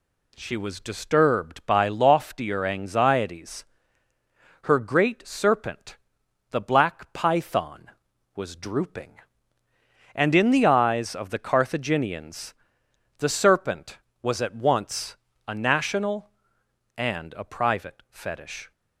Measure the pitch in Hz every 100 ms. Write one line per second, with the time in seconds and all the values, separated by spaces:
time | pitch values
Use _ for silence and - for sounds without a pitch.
0 | _ _ _ - - 117 101 92 - 104
1 | - 156 156 113 80 - - 101 104 107
2 | 127 151 - - 110 98 95 98 98 110
3 | 127 135 101 85 78 - - _ _ _
4 | _ _ _ _ _ _ - 143 107 143
5 | 226 226 - - 202 214 110 78 - -
6 | _ _ _ _ _ 120 101 131 156 -
7 | - - 165 170 - - 78 - - _
8 | _ _ _ - 92 85 101 117 180 -
9 | 73 73 _ _ _ _ _ _ _ _
10 | _ - 147 165 220 269 208 131 117 117
11 | 113 - 101 113 - 131 127 160 135 156
12 | 113 85 78 - - _ _ _ _ _
13 | _ _ 147 - 202 190 - 85 - -
14 | _ _ 120 120 113 113 131 120 98 -
15 | - - _ _ - 107 120 151 - 202
16 | 202 208 _ _ _ _ _ _ _ -
17 | 123 90 82 - 104 - 120 107 90 _
18 | _ - 98 80 76 - - _ _ _